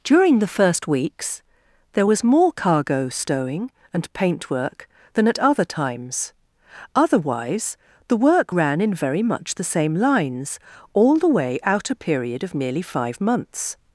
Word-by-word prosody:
During 310 Hz, -3 st, +6 dB
the 210 Hz, -, +1 dB
first 180 Hz, -3 st, +2 dB
weeks 140 Hz, -4 st, -3 dB, 0.5 s
there 200 Hz, -1 st, +3 dB
was 215 Hz, +3 st, +3 dB
more 315 Hz, +8 st, +5 dB
cargo 145 Hz, -, 0 dB
stowing 145 Hz, -, -4 dB, 0.2 s
and 170 Hz, -2 st, -5 dB
paintwork 155 Hz, -8 st, -3 dB, 0.3 s
than 220 Hz, 0 st, +4 dB
at 230 Hz, -, +2 dB
other 270 Hz, -8 st, +3 dB
times, 125 Hz, -5 st, -5 dB, 0.6 s
otherwise 175 Hz, -, +1 dB, 0.3 s
the 245 Hz, -, +2 dB
work 295 Hz, -, +4 dB
ran 160 Hz, -3 st, +1 dB
in 210 Hz, -1 st, +1 dB
very 150 Hz, +3 st, -2 dB
much 220 Hz, -7 st, -2 dB
the 190 Hz, -, -6 dB
same 155 Hz, -2 st, 0 dB
lines 155 Hz, -, 0 dB, 0.3 s
all 240 Hz, +9 st, +6 dB
the 345 Hz, +3 st, +3 dB
way 165 Hz, -, +1 dB
out 195 Hz, +5 st, 0 dB
a 265 Hz, -, -2 dB
period 130 Hz, -, -3 dB
of 185 Hz, -, -9 dB
merely 135 Hz, +3 st, -3 dB
five 120 Hz, -8 st, -5 dB
months. 235 Hz, +4 st, -2 dB
180 Hz, 150 wpm, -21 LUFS, 140-235 Hz, 0.6 s, During